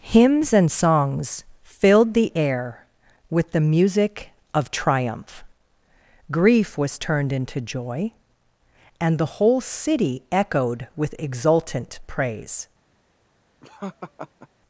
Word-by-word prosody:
Hymns 275 +7 +5
and 195 -7 +6
songs 145 -5 +1 0.2
filled 215 +3 +4
the 225 -7 +1
air 125 -6 -3 0.4
with 170 0 -1
the 165 - 0
music 195 +7 +1 0.2
of 150 -5 -1
triumph. 120 -4 -3 0.9
Grief 200 +2 +3
was 140 -1 -2
turned 145 -3 -2
into 135 +1 -5
joy, 125 - -7 0.9
and 165 -1 0
the 160 -3 -4
whole 235 +5 +4
city 245 - -1
echoed 130 -11 -1
with 150 -1 -4
exultant 155 -1 -1
praise. 125 -8 -5
155 Hz, 100 wpm, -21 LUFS, 135-205 Hz, 0.9 s, and